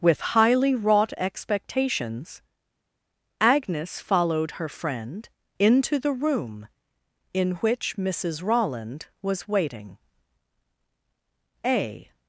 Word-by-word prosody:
With 170 -3 +3
highly 250 +4 +5
wrought 215 -2 +3
expectations, 190 - -3 1.0
Agnes 210 - +2
followed 165 -5 +1
her 160 -3 -6
friend 140 - -7 0.3
into 250 +8 +4
the 285 +1 0
room 135 - -3 0.7
in 185 -1 +1
which 225 +2 -1
Missus 175 -4 -3
Rolland 155 - -2
was 195 0 -3
waiting. 125 - -3 1.7
A - - -1
190 Hz, 90 wpm, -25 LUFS, 155-230 Hz, 1.7 s, highly